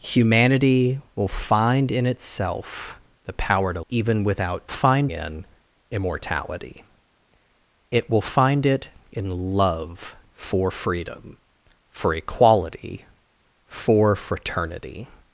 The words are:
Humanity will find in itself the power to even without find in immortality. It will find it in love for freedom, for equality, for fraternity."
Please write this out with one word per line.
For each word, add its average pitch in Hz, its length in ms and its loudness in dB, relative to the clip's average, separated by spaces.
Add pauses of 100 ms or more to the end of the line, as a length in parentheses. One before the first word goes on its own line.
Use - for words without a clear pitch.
Humanity 127 920 4 (180)
will 101 120 0
find 120 640 2
in 123 160 0
itself - 920 -4 (260)
the - 80 -10
power 95 380 0
to 85 180 -6
even 113 320 0
without 95 460 -2
find 139 440 2
in 82 360 -8 (440)
immortality. 85 960 -6 (1040)
It 117 200 0
will 110 120 2
find 139 440 2
it 135 240 0 (200)
in 95 460 -4
love 85 600 0 (160)
for 95 360 -2
freedom, - 680 -6 (560)
for 82 200 -2
equality, 101 920 2 (600)
for 107 500 2
fraternity." 85 920 -8 (260)